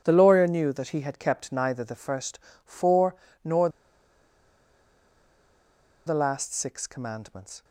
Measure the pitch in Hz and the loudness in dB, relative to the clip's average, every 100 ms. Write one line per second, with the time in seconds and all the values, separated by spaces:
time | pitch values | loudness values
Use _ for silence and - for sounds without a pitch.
0 | - 170 190 190 175 170 147 135 127 156 | 4 6 8 8 4 0 -2 -4 -8 -8
1 | 143 - 151 127 - 131 131 123 113 120 | -8 -6 -4 -4 -4 -4 -2 -4 -8 -12
2 | - 135 - - - _ _ - 180 180 | -8 -8 -8 -16 -20 _ _ -4 2 2
3 | 185 180 _ _ 156 165 175 - _ _ | 2 -4 _ _ -4 0 0 -4 _ _
4 | _ _ _ _ _ _ _ _ _ _ | _ _ _ _ _ _ _ _ _ _
5 | _ _ _ _ _ _ _ _ _ _ | _ _ _ _ _ _ _ _ _ _
6 | 170 151 143 135 - - 131 - - - | -6 -2 -2 -4 -8 -8 -8 -10 -14 -10
7 | 120 110 107 95 95 - _ | -10 -10 -14 -20 -20 -20 _